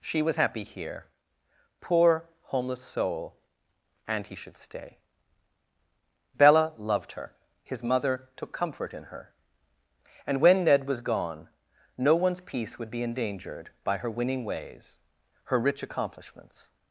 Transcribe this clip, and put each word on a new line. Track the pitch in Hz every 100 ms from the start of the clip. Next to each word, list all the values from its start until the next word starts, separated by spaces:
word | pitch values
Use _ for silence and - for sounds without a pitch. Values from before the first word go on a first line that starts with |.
She | - 156
was | 156
happy | 156 127 117
here, | 98 - 80 87 - _ _ _ _ _ _ _
poor, | - 170 170 160 165 _
homeless | _ 131 127 127
soul, | - - 98 82 82 _ _ _ _ _ _ _ -
and | 107 101
he |
should | 92 - 85
stay. | - - - - _ _ _ _ _ _ _ _ _ _ _ _ _ -
Bella | 143 156 160 123
loved | 107 101 -
her, | - 65 _ _ _
his | - 127
mother | 120 127 135 127 127 -
took | -
comfort | - 170 - 92
in | 78
her, | 78 - - _ _ _ _ _ _ _ _ -
and | - 135
when | 165 190
Ned | 170 143 135
was | 123
gone, | 120 107 85 78 82 _ _ _ _ -
no | 131
one's | 165 180 180
peace | - 131 110 -
would | 110
be | 117
endangered | 120 117 110 98 87 76 82 _
by | - 98
her | 117
winning | 110 123 131
ways, | 110 85 71 62 - - _ _ _ _
her | - 127
rich | 127 139
accomplishments. | 131 - 104 - - - - - - _ _